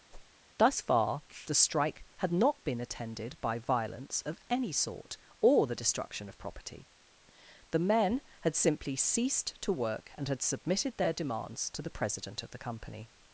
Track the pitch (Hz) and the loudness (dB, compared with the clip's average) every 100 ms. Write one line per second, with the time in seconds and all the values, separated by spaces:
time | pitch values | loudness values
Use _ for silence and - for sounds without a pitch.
0 | _ - - _ _ - 233 - - 123 | _ -16 -16 _ _ 4 4 4 2 4
1 | 110 139 - - - 143 - 156 151 - | 4 0 -8 -16 -2 2 4 2 0 -2
2 | - - 175 170 247 - - 120 120 - | -20 -4 0 4 4 4 -4 -4 -6 -8
3 | 117 110 113 - 120 117 117 123 110 107 | -8 -6 -8 -4 -4 -2 0 0 0 -6
4 | - - - 165 - 254 233 - - 95 | -8 -6 -6 -8 -4 -2 0 -2 -2 -6
5 | - - - - 226 277 131 120 - - | -12 -16 -16 4 6 8 4 0 -2 -2
6 | - - 101 - - - - - - _ | -6 -8 -10 -10 -10 -10 -14 -14 -18 _
7 | _ _ - - - - - 160 180 226 | _ _ -20 -20 -20 -20 -2 0 4 4
8 | 190 254 - - 165 - 165 151 - 135 | 4 0 -4 -2 -2 2 2 2 -4 -2
9 | - - 254 - - - - 165 113 110 | 0 0 0 -2 -4 -6 -4 0 0 -2
10 | - - 139 135 - 131 - 190 269 - | -8 -6 -4 -2 -2 -4 -2 0 -2 0
11 | 170 165 151 113 113 113 - - 147 - | -2 0 -2 -4 -6 -6 -8 -6 -8 -4
12 | 107 - 101 107 113 - 123 113 - 107 | -4 -4 -8 -10 -10 -10 -8 -8 -10 -12
13 | 113 - - | -14 -20 -20